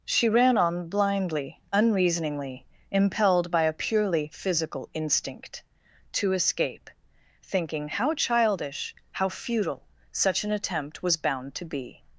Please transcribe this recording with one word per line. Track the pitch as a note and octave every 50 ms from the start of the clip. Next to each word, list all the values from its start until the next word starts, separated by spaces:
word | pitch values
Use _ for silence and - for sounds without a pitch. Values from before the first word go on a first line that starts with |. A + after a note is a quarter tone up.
| _
She | - - - A#3+ A3+
ran | G#3 A#3+ B3 B3+ B3
on | G#3+ F3 E3+ F3 F3 F3 E3
blindly, | F#3 G3+ G3+ G3 G3+ G3 F#3+ F3 D#3+ D3+ C#3 C#3 - _ _ _
unreasoningly, | - G3+ A3+ A#3 G#3+ F#3+ F3+ F3 E3 E3+ D#3+ D3+ D3 C#3+ C#3 C3+ B2+ - - - - _ _ _
impelled | - G3 G3 G3 - - G#3+ G3 F#3 F3+ E3+ E3+
by | F3 E3 D#3+
a | D#3+ D#3
purely | - - - A3+ G#3+ G#3+ G3 E3+ D#3+ D3+ D3+ -
physical | - - G3 F3 D3 E3 - - - - - _
instinct | D#3+ D#3 D3+ - - - C3+ B2+ - - - - - _ _ _ _ _ _ _ - _ - -
to | - - F#3+ F#3+
escape, | F#3 - - - - D#3 C3+ A#2 - _ - - _ _ _ _ _ _ _ _ _
thinking | _ - - F#3 E3 D3+ - D3 D3 D3+
how | - - G#3+ C#4+ D#4+
childish, | - - - A#3+ A#3+ A#3 G#3+ G#3 - D3+ C#3 C#3+ - - - - _ _ _
how | - - F#3+ F#3
futile | - - - - A#3 A3+ G3 E3 C#3 - _ _ _ _ _ _
such | - - - G3 F#3 - -
an | G#3
attempt | G#3+ G#3 - - F#3+ D#3 C#3 D3 - -
was | - F3+ E3+
bound | - - D3+ C3+ C3 B2+ C#3 -
to | - F3+
be. | D#3+ D3+ C#3 B2+ A#2 - - _ - -